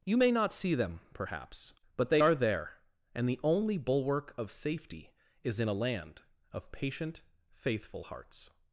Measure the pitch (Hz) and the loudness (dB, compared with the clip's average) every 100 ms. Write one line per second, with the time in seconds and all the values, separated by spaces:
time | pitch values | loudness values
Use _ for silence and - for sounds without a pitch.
0 | - 233 247 233 214 - 185 139 95 82 | 2 4 6 4 2 0 2 2 2 -4
1 | - - 98 78 64 - - - _ - | -14 -8 -6 -6 -6 -6 -6 -12 _ -2
2 | 123 156 151 151 117 90 76 - _ _ | 4 6 6 4 2 2 -4 -14 _ _
3 | _ 123 123 123 151 180 220 196 117 139 | _ -2 0 0 2 2 0 -2 0 0
4 | 131 143 143 - 104 - 151 160 - 80 | 2 -2 -4 -8 -6 -4 -4 -4 -8 -16
5 | - _ _ _ 131 107 110 101 123 110 | -16 _ _ _ -4 0 0 0 -2 -4
6 | 78 - _ _ _ 92 - - 139 - | -8 -18 _ _ _ -12 -10 -8 -6 -6
7 | 160 160 _ _ _ - 139 107 - 82 | -8 -10 _ _ _ -6 -2 -2 -6 -14
8 | 85 64 - - - _ _ | -12 -14 -12 -12 -12 _ _